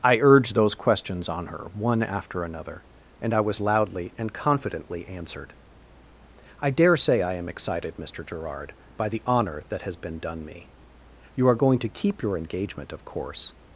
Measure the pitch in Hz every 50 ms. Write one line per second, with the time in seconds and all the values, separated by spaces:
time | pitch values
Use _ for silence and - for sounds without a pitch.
0 | - 127 123 110 139 139 135 139 127 - 101 110 107 107 - - - 123 107 -
1 | - - 95 90 85 - 82 85 85 78 82 78 80 85 92 104 104 120 117 113
2 | 113 95 98 101 - - - 90 85 82 82 80 80 82 82 80 - - - -
3 | - - - - - 113 113 110 107 107 104 - 104 104 107 110 107 98 95 90
4 | 87 87 - - 113 107 - - - 147 143 139 - 104 - 80 - - 90 87
5 | - - 95 90 85 78 - 73 71 - - - - - - - - - - -
6 | - - - - - - - - - - - - - 143 131 160 165 180 170 139
7 | - - 127 107 90 90 92 90 87 85 82 - - - 87 85 - 82 80 -
8 | 80 - - - 80 - - 80 80 78 71 69 73 69 - - - - - -
9 | 110 107 104 113 - - 123 120 113 87 76 76 - - 104 92 - 101 87 -
10 | - 85 80 80 85 82 82 82 78 76 - - - - - - - - - -
11 | - - - - - - - - 127 131 120 117 139 135 131 123 - 107 - -
12 | - 202 202 - - 104 95 82 82 80 - 92 101 98 - 73 69 - - -
13 | - - - 82 71 65 - - - - - - - - -